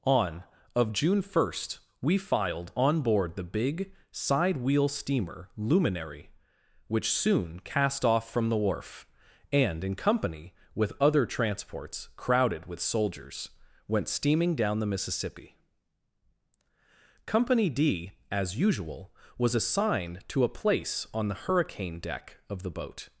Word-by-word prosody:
On 105 Hz, -11 st, +2 dB, 0.3 s
of 120 Hz, -3 st, +2 dB
June 180 Hz, -, +3 dB
first 200 Hz, +1 st, -1 dB, 0.2 s
we 165 Hz, +9 st, +3 dB
filed 90 Hz, -, -2 dB
on 145 Hz, +5 st, +3 dB
board 100 Hz, -8 st, +1 dB
the 90 Hz, -2 st, -8 dB
big, 150 Hz, -, -2 dB, 0.2 s
side 170 Hz, +5 st, +2 dB
wheel 140 Hz, +3 st, +3 dB
steamer 120 Hz, -10 st, -3 dB
"Luminary," 105 Hz, -, 0 dB, 0.6 s
which 110 Hz, 0 st, +1 dB
soon 110 Hz, -, +2 dB
cast 140 Hz, +8 st, 0 dB
off 115 Hz, -1 st, +3 dB
from 115 Hz, -1 st, +1 dB
the 115 Hz, -, +2 dB
wharf, 100 Hz, -3 st, -3 dB, 0.5 s
and 110 Hz, -, +2 dB
in 95 Hz, 0 st, -2 dB
company 95 Hz, -, -1 dB, 0.2 s
with 110 Hz, -2 st, -2 dB
other 145 Hz, -3 st, +5 dB
transports 105 Hz, -4 st, -4 dB
crowded 125 Hz, -9 st, +1 dB
with 85 Hz, -2 st, -10 dB
soldiers, 105 Hz, 0 st, 0 dB, 0.4 s
went -, -, 0 dB
steaming 165 Hz, +4 st, +2 dB
down 105 Hz, -4 st, 0 dB
the 105 Hz, -2 st, -1 dB
Mississippi. 95 Hz, -, -3 dB, 1.7 s
Company 230 Hz, -2 st, +3 dB
D, 120 Hz, -, 0 dB
as 100 Hz, 0 st, -1 dB
usual, 95 Hz, -, -1 dB, 0.3 s
was 120 Hz, -1 st, +3 dB
assigned 110 Hz, -, +2 dB
to 135 Hz, -, +2 dB
a 120 Hz, -, +1 dB
place -, -, 0 dB
on 110 Hz, -1 st, -1 dB
the 100 Hz, -2 st, -6 dB
hurricane 100 Hz, -, -1 dB
deck -, -, -8 dB
of 100 Hz, -2 st, -7 dB
the 90 Hz, -, -5 dB
boat. -, -, -9 dB
115 Hz, 130 wpm, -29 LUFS, 95-145 Hz, 1.7 s, other